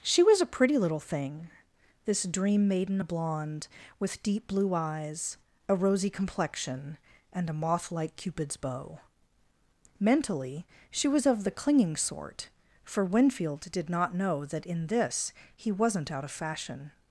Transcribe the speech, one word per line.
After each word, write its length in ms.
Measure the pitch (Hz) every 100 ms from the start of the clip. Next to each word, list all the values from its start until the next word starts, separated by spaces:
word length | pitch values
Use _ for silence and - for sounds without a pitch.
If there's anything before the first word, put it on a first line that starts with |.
She 220 | - -
was 180 | 370 403
a 60 | 320
pretty 300 | - 254 294
little 200 | 175 156
thing, 500 | - 151 139 151 165 - _ _ _ _
this 180 | - 202
dream 440 | 185 175 196 208 202
maiden 320 | 185 190 196
a 60 |
blonde, 640 | 175 170 165 156 151 151 - - - _
with 240 | 196 -
deep 240 | 214 208 -
blue 260 | 196 202
eyes, 640 | 175 160 156 151 156 - - _ _ -
a 80 | 196
rosy 340 | 196 196 196
complexion, 880 | - 190 - 160 - - 131 143 156 _ _ _
and 160 | 180 165
a 40 |
moth 380 | 156 160 170 -
like 240 | 165 160 -
Cupid's 400 | 185 160 143 -
bow. 440 | 135 127 - 151 _ _ _ _ _ _ _ _ _ _
Mentally, 680 | 202 285 - 156 131 143 - - _
she 200 | - 294
was 160 | 294 269
of 180 | 226
the 80 | 190
clinging 460 | - - 294 180 156
sort, 520 | - 139 73 - - _ _ _ -
for 180 | -
Winfield 640 | 190 214 269 - 160 147 175
did 180 | 185 160
not 260 | 175 180
know 300 | 180 190 147
that 220 | 143 156 175
in 220 | 170 165
this 440 | 233 - - - - -
he 160 | _ 220
wasn't 400 | 196 226 196 143
out 120 | 139
of 80 | 143
fashion. 600 | - 156 175 - 139 147 _ _